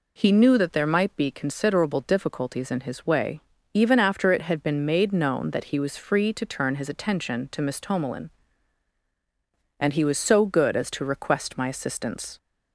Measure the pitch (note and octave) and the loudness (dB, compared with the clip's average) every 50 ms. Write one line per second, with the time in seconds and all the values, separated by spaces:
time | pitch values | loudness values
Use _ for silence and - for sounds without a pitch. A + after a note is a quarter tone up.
0 | _ _ _ - - G3+ G3 G#3 A#3 C4 B3+ A#3 F#3 E3 - D#3+ D3 D3+ D#3+ F3 | _ _ _ 2 4 4 6 8 8 8 6 6 4 2 0 0 0 2 2 2
1 | F#3+ G3+ _ - D3 C3+ - - - C#3+ - - - G#3+ G3 F3+ E3 D3 C#3 C#3 | 2 0 _ -2 -2 -2 -2 -4 -6 -6 -4 0 0 2 4 4 2 2 0 -4
2 | - - F#3 G3 - D#3 - - B2+ B2+ - B2 B2+ - C3 C3 - B2 B2+ - | 0 0 0 0 0 -4 -4 -4 -8 -6 -4 -6 -6 -4 -6 -6 -6 -8 -12 -6
3 | - E3+ D#3+ C#3 A2 - - D#3 _ _ _ _ _ _ _ G3+ A3+ A3+ C4 B3 | -2 0 0 0 0 -4 -6 -10 _ _ _ _ _ _ _ 2 4 6 6 4
4 | G#3 F#3+ G3 - - F#3 E3+ - D#3+ E3 E3+ D3+ - D#3 D3 D3 D3 D3+ D#3+ F3 | 4 2 2 2 2 2 2 2 0 -2 -4 -2 -2 -2 -2 0 0 0 2 2
5 | G#3 G3+ G3+ F3 D#3 C#3 B2+ B2+ - D#3 D3 - - - - C#3+ C#3+ C#3+ - - | 2 2 0 0 0 0 0 -2 -4 -4 -4 -4 -4 -2 -4 -2 -2 -4 -6 -10
6 | - - G3+ G3+ G#3 A3 A3 - A3+ - - - - C3 C#3 C#3+ C#3 C#3+ D3 - | -6 -2 0 0 0 0 -2 -6 -8 -10 -4 -4 -2 -2 -2 -4 -6 -8 -8 -6
7 | - G#3+ G3+ E3+ - - B2 A#2 C3 C#3 - - D3 C#3 C#3 - - - G3+ F3+ | -4 -4 -4 -2 -4 -4 -6 -6 -6 -8 -6 -4 -4 -4 -4 -8 -6 -4 -2 -2
8 | D3+ B2 - - - D#3+ _ _ _ _ _ _ _ _ _ _ _ _ _ _ | -2 -4 -6 -8 -12 -14 _ _ _ _ _ _ _ _ _ _ _ _ _ _
9 | _ _ _ _ _ _ _ _ _ _ _ _ _ _ _ _ C#3 D3 C#3 D#3+ | _ _ _ _ _ _ _ _ _ _ _ _ _ _ _ _ -2 0 0 2
10 | D3+ D3 C#3+ - - - A3 G#3 G#3+ G3 - E3+ D3 A#2 - A#2+ A#2+ - - - | 0 0 0 -2 2 4 4 4 4 2 2 2 2 2 0 -2 -4 -4 -8 -8
11 | C#3 C3+ C#3 _ - - D3 C3+ - - - - B2+ C3 C3+ - - C3+ - - | -6 -6 -6 _ 0 -2 0 0 -2 -10 -6 -4 -4 -4 -6 -6 -8 -8 -6 -6
12 | - A#2 - - - - - _ _ _ _ _ _ _ | -6 -6 -8 -8 -12 -14 -16 _ _ _ _ _ _ _